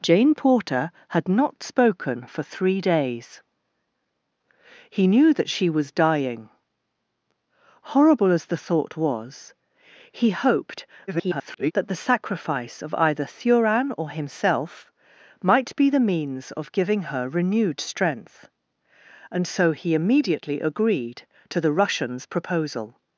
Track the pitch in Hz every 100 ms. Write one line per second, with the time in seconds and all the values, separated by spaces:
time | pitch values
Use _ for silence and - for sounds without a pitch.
0 | - 175 269 302 269 247 - 127 160 _
1 | _ 175 185 202 285 _ - - 240 180
2 | - 120 120 - 151 - 190 190 185 165
3 | 135 117 - - _ _ _ _ _ _
4 | _ _ _ _ _ _ - - _ -
5 | 185 220 320 285 - - 180 156 143 -
6 | 160 151 131 117 110 _ _ _ _ _
7 | _ _ _ _ _ _ _ _ - 269
8 | 311 285 196 170 - 170 - 165 - -
9 | 160 117 117 - - _ _ _ _ -
10 | - - 233 180 262 160 - - - -
11 | - 165 185 151 - - 147 196 - 190
12 | - 240 - 180 - 135 123 - 156 -
13 | 160 147 143 - 240 240 220 220 277 -
14 | 156 151 147 - 196 131 156 - - _
15 | _ _ - _ 180 240 254 - 277 277
16 | 226 170 143 131 - - 151 - 180 208
17 | 151 139 127 165 180 220 208 139 - -
18 | 180 120 87 _ - _ _ _ _ _
19 | - - - 185 180 - 170 156 175 160
20 | 180 277 233 147 - 147 156 147 220 175
21 | 120 123 _ _ _ 185 156 151 - -
22 | 123 127 - 175 170 175 151 123 110 _
23 | _